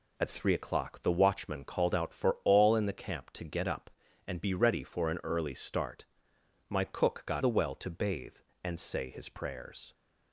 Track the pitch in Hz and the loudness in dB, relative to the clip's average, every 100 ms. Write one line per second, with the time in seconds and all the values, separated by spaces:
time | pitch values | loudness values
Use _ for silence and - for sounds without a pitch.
0 | _ _ - - 101 87 - 78 67 - | _ _ -4 0 2 2 2 -2 -2 -2
1 | - 87 98 95 - 73 69 - 90 87 | 0 6 4 4 -6 -6 -4 0 2 0
2 | 82 - 98 - - 101 107 113 104 - | -2 0 0 2 6 6 6 4 0 -4
3 | - 78 - - 80 87 92 - - _ | -6 -8 -8 -12 -6 -4 -2 -4 -8 _
4 | _ _ - 90 101 92 117 87 - - | _ _ -8 -4 -2 2 2 2 -6 -2
5 | 82 82 82 82 76 67 - 90 67 - | -2 -2 -2 -2 -2 -6 -4 -4 -4 -8
6 | - _ _ _ _ _ _ 98 95 - | -20 _ _ _ _ _ _ -2 -2 2
7 | 147 - - 76 127 107 76 69 - 82 | 0 0 -6 0 2 2 0 -2 -8 -2
8 | 104 78 60 - _ _ 90 85 - 73 | -2 -2 -8 -18 _ _ -6 -4 -4 -4
9 | 65 - - - 73 65 62 - - _ | -4 -8 -12 -8 -8 -8 -12 -14 -18 _
10 | _ _ _ | _ _ _